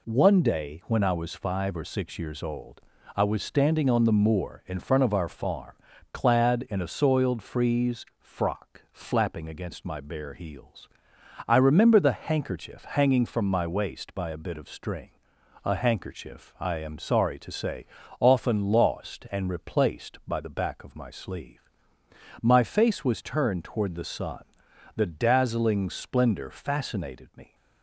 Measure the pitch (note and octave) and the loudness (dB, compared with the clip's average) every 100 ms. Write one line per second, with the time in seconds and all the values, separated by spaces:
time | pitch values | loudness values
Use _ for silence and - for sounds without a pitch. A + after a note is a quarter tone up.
0 | - A2+ F3+ G3 A#2+ E2 D2 D#2+ - A2+ | 0 4 6 6 4 0 -4 -10 -2 2
1 | G2 F2 E2 - F#2+ F#2 G2 E2 E2 - | 2 0 -4 -6 -4 -2 -2 -4 -6 -6
2 | F2+ - D#2+ D2+ D#2+ C#2+ A#1+ - - _ | -6 -6 -8 -6 -8 -8 -12 -20 -20 _
3 | - - G#2 G#2 - C#3+ C#3+ D#3+ C#3 A#2+ | -12 -2 0 0 -2 0 2 2 2 4
4 | A2+ G#2+ G#2 G#2+ C2+ - - F2+ - C3+ | 4 4 4 2 -2 -10 -8 -8 0 2
5 | B2+ G2 E2+ - G2 D2+ - _ _ - | 2 0 -2 -4 -4 -4 -10 _ _ -20
6 | - - B2+ A#2 A#2+ B2 - G2 E2+ - | -18 -2 2 4 2 0 -2 -4 -4 0
7 | C#3+ C3 B2+ A#2+ - B2 B2 A#2+ B2 A#2+ | 2 4 2 -2 -4 0 2 2 0 -4
8 | - _ _ - G2 - - - _ - | -12 _ _ -2 -2 -2 -16 -20 _ -20
9 | - A#2+ G#2 F#2+ D#2+ D#2+ F2 - F2 D#2 | -2 0 0 -4 -8 -8 -8 -8 -8 -8
10 | C#2+ D#2+ D2 C2+ E2 C#2 - - - _ | -8 -8 -8 -10 -12 -12 -18 -20 -20 _
11 | _ _ - - - A#2+ C3+ D#3+ A#3 A3 | _ _ -20 -14 2 4 6 6 8 6
12 | C#3+ G#2 - D#3 - F2+ - - - - | 4 0 -4 -4 -2 -8 -8 -16 -4 2
13 | C#3 C3 A#2 A#2 G2+ F#2+ E2+ F#2 G2+ - | 4 4 2 0 0 0 0 -2 -2 -6
14 | - - E2+ D#2+ D#2+ D#2 D2 - - E2+ | -10 -6 -6 -6 -6 -8 -10 -10 -6 -6
15 | C2+ _ _ _ _ - G#2+ F#2+ B2+ A2+ | -10 _ _ _ _ -8 -4 0 0 0
16 | - - - B1 - _ F#2 E2 D#2 D#2 | -4 -12 -14 -16 -20 _ -4 -4 -6 -10
17 | - A#2 F#2 C#2+ - - F#2+ C2 - - | 0 2 2 -4 -12 -8 -6 -8 -12 -20
18 | - - B2 C3 C3 G#2+ G2 A2+ G2 - | -20 2 4 4 2 0 2 4 4 0
19 | - - - G2 F#2 F2 - - C3 A#1+ | -12 -16 -8 -4 -4 -4 -4 0 0 -2
20 | - - - D#2+ D#2 D2 F2 - D#2 D2+ | -16 -18 -6 -6 -4 -4 -6 -6 -16 -14
21 | C2+ - - F#2 B1+ - _ _ _ _ | -14 -12 -8 -8 -10 -20 _ _ _ _
22 | _ - - - A2+ B2+ A2+ - A#3+ - | _ -20 -20 -2 4 4 4 2 2 2
23 | C3 A2+ - D3+ B2+ F2+ - A2+ G2+ E2+ | 0 -2 -2 -2 0 -2 -4 -2 -2 -2
24 | E2 - F2 A#1+ - _ _ - - - | -8 -6 -8 -8 -16 _ _ -20 -12 -2
25 | G2 D#2 A#2 C3 B2+ A#2 A2+ G2+ F#2+ - | -2 0 2 4 2 0 2 2 -2 -6
26 | - B2 B2 D#2+ C2+ - - C#3+ - G#2 | -2 2 4 2 -6 -8 -6 -4 -4 -6
27 | D2+ B1+ - - - _ _ _ | -6 -10 -18 -20 -20 _ _ _